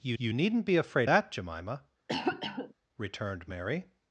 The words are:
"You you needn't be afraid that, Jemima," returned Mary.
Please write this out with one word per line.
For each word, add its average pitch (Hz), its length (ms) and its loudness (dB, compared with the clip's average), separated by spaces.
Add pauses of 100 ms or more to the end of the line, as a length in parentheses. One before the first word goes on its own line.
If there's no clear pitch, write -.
"You 123 160 -2
you 117 140 0
needn't 208 320 2
be 185 120 4
afraid 131 340 4
that, 180 260 4
Jemima," 90 520 -8 (1120)
returned 98 500 -6
Mary. 92 380 -4 (260)